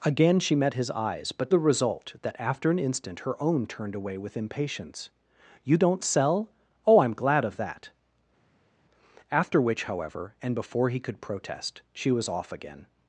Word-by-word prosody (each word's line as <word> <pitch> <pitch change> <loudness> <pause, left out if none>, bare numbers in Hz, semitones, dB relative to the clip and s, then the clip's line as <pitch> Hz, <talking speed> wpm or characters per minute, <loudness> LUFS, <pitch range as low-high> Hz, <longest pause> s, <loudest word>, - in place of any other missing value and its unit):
Again 160 +4 +5
she 170 -3 +2
met 140 -1 +2
his 125 -1 -2
eyes, 110 -1 -3
but 130 - -5
the 185 - +5
result 150 -5 +1
that - - -5
after 135 +4 -1
an 175 +2 +2
instant 130 - -3
her 130 +1 -5
own 150 -6 +1
turned 105 -1 -9
away 100 -1 -6
with 100 +1 -10
impatience. 130 +6 -6 0.5
"You 155 +5 +5
don't 185 +1 +3
sell? 165 +10 +2 0.4
Oh 220 0 +10
I'm 120 -3 +3
glad 140 +5 +2
of 100 -4 -5
that!" - - -8 1.4
After - - +3
which 115 -2 +1
however, 90 +1 -7
and 125 -1 -2
before 120 +2 -1
he 125 +1 -2
could 125 -5 -9
protest, 100 -2 -8
she 135 - -2
was 120 -3 +1
off - - -5
again. - - -15
130 Hz, 175 wpm, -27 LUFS, 110-155 Hz, 1.4 s, Oh